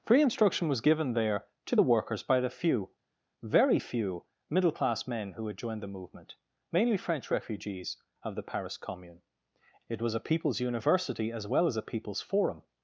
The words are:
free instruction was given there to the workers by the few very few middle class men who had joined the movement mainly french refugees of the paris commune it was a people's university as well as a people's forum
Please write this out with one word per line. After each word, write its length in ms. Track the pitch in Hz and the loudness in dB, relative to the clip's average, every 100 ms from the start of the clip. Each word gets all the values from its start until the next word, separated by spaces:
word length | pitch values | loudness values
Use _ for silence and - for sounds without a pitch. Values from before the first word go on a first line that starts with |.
free 180 | - 254 | 6 6
instruction 460 | 285 - 208 - 160 | 6 4 2 4 0
was 140 | 123 | 4
given 320 | 147 156 143 | 4 4 2
there 320 | 113 110 101 - _ - | 2 2 0 -4 _ 0
to 80 | |
the 100 | 226 | 2
workers 400 | 151 113 - 117 | 4 4 2 -6
by 160 | - 127 | 2 2
the 100 | 123 | 2
few 420 | - 170 123 95 _ _ _ _ _ | 0 0 0 -2 _ _ _ _ _
very 360 | 113 151 277 170 | 2 4 4 2
few 480 | - 120 101 87 _ _ _ | 0 -2 -2 -4 _ _ _
middle 240 | 165 180 | 2 2
class 380 | - 131 113 - | 2 -2 -2 -4
men 240 | 117 101 | -4 -4
who 160 | 92 110 | -6 -6
had 100 | 98 | -6
joined 240 | 117 110 | -6 -4
the 60 | 101 | -6
movement 480 | 98 92 90 85 - _ _ _ | -8 -12 -16 -20 -20 _ _ _
mainly 240 | 170 240 208 | 0 2 0
french 340 | - 151 - | -2 -4 -2
refugees 680 | 117 - 104 107 95 90 - _ _ | -4 -2 -6 -6 -6 -8 -14 _ _
of 140 | 110 101 | -8 -6
the 60 | |
paris 360 | - 107 95 - | -6 -6 -6 -8
commune 440 | - 90 90 85 _ _ _ _ _ _ _ | -8 -10 -12 -18 _ _ _ _ _ _ _
it 120 | 117 | -4
was 140 | 117 | -2
a 60 | 110 | -2
people's 400 | - 160 156 113 | 0 0 0 -2
university 720 | 123 120 143 175 - 117 113 | -2 0 2 2 0 -4 -4
as 160 | 113 101 | -4 -2
well 180 | 135 175 | 0 2
as 100 | 110 | -2
a 60 | |
people's 400 | - 113 104 95 | -4 -6 -6 -10
forum 400 | - 202 170 82 _ _ | -4 -2 0 -4 _ _